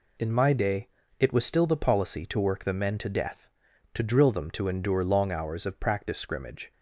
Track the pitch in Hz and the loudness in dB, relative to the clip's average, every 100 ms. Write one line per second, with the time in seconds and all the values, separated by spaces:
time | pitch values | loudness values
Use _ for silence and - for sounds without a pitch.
0 | _ - 113 117 139 135 98 98 - _ | _ -6 -2 2 2 4 2 0 -6 _
1 | _ _ 131 120 - 165 170 156 - 101 | _ _ 2 2 2 0 2 2 2 2
2 | 95 - 82 107 98 95 - 95 101 107 | 0 -6 -4 0 0 0 -4 -2 -2 -2
3 | 104 98 - - _ _ _ _ _ - | -2 -2 -4 -8 _ _ _ _ _ -6
4 | 110 123 143 95 76 - 95 92 95 95 | 0 4 4 2 -6 -4 -2 -2 0 0
5 | 92 98 98 82 78 85 98 - 117 104 | 2 2 2 -2 -6 -6 -8 -4 -2 -2
6 | - - - 73 64 73 - _ | -4 -8 -6 -8 -8 -14 -18 _